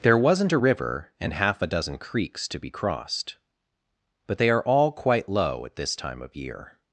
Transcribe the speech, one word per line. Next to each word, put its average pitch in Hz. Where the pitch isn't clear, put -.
There 117
wasn't 180
a 165
river 92
and 82
half 101
a 90
dozen 78
creeks -
to -
be -
crossed; -
but 95
they 117
are 117
all 143
quite 123
low 76
at 60
this -
time 64
of 65
year. 64